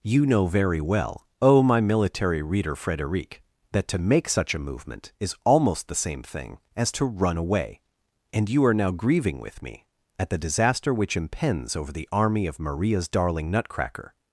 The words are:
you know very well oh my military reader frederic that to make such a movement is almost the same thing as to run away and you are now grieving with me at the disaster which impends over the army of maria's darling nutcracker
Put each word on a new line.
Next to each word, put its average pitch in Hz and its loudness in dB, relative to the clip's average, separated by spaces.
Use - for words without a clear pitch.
you 135 4
know 110 4
very 90 0
well 80 -2
oh 135 8
my 123 4
military 101 2
reader 80 -2
frederic 78 -6
that 101 0
to 95 -2
make 117 2
such - -2
a 80 -8
movement 64 -12
is 98 -6
almost 127 2
the - -10
same 71 -4
thing 60 -12
as 117 -2
to 143 0
run 95 0
away 85 -2
and 107 0
you 139 2
are 120 6
now 101 2
grieving 101 0
with 52 -14
me - -14
at - -2
the 90 -2
disaster 113 0
which 104 0
impends 82 -2
over 73 -6
the 78 -8
army 107 2
of 78 -6
maria's 85 0
darling 85 0
nutcracker - -4